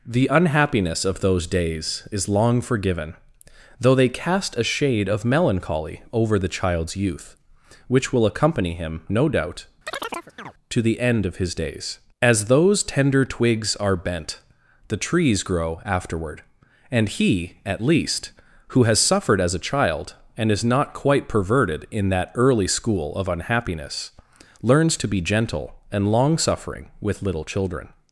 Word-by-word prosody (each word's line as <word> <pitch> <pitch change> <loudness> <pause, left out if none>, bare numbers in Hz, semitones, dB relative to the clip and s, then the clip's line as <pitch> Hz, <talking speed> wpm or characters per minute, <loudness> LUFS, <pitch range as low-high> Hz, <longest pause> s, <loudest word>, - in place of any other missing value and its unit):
The 125 +3 +1
unhappiness 145 - +3
of 95 -1 -2
those 95 -4 +1
days 80 -3 -3
is 100 -2 -2
long 115 +4 +3
forgiven, 95 -9 -3 0.7
though 130 +2 +6
they 130 -1 +5
cast 185 - -2
a 115 - +1
shade 115 -3 +1
of 105 +3 -2
melancholy 95 - 0
over 110 -2 +1
the 95 -1 -3
child's 85 -2 -3
youth, 95 -2 -5 0.5
which 130 +1 +2
will 120 -4 +3
accompany 105 - +1
him, 80 -1 -9
no - - +2
doubt, - - -3 1.0
to 120 - +1
the 115 -1 +1
end 120 -5 +1
of 90 - -7
his 90 -2 -3
days: - - -7 0.2
as 120 -4 +5
those 185 - +5
tender 135 -6 +2
twigs 115 -5 0
are 100 -1 0
bent 85 -3 -6 0.5
the - - -3
trees 150 - +1
grow 80 -3 -3
afterward; 90 -4 -5 0.5
and 110 -4 +2
he, 95 - -1
at - - -3
least, - - +1 0.4
who 125 -2 +5
has 110 -2 +4
suffered 190 - +4
as 90 0 +1
a 90 - -6
child, - - -1 0.2
and 110 0 +1
is 105 +2 0
not 120 +1 +1
quite 140 0 +1
perverted 105 - +1
in 100 -3 -2
that 90 -2 -1
early 120 -6 +3
school 95 -10 -1
of 95 -2 -4
unhappiness, 90 -3 -3 0.5
learns 155 +8 +5
to - - -3
be 100 -2 -2
gentle 110 +6 -2
and 100 0 0
long 135 +8 +3
suffering - - -2
with - - -4
little 90 -6 -4
children. 95 -1 -5
105 Hz, 155 wpm, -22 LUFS, 90-125 Hz, 1.0 s, though